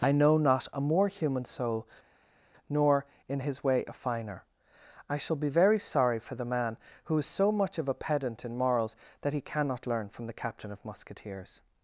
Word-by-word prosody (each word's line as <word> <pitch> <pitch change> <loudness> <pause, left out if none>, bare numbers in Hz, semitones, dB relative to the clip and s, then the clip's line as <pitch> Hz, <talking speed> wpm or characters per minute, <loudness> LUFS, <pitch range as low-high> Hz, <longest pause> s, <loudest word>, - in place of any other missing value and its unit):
I 140 - +5
know 145 +2 +6
not 135 -4 +4
a 140 - -3
more 165 +8 +4
human 150 -10 -2
soul, 115 -3 -1 0.8
nor, 145 -1 +4 0.2
in 140 +1 -3
his 140 0 -5
way, 130 -2 +3
a - - -10
finer; 115 -6 -5 0.6
I 145 - -1
shall 155 +2 0
be 145 0 -1
very 190 +9 +6
sorry 125 - +4
for 110 - -10
the 125 - -5
man 120 -2 -1 0.3
who 155 -1 +1
is 145 - +1
so 195 +6 +3
much 200 -4 0
of 155 -4 -3
a 135 - +1
pedant 130 -6 -3
in 120 0 -6
morals 120 -3 +1 0.3
that 145 - 0
he 145 - -1
cannot 130 -3 -3
learn 115 -4 -2
from 115 +3 -10
the 115 - -7
Captain 110 -2 -7
of 105 0 -12
Musketeers. 95 -3 -9
135 Hz, 200 wpm, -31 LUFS, 120-150 Hz, 0.8 s, know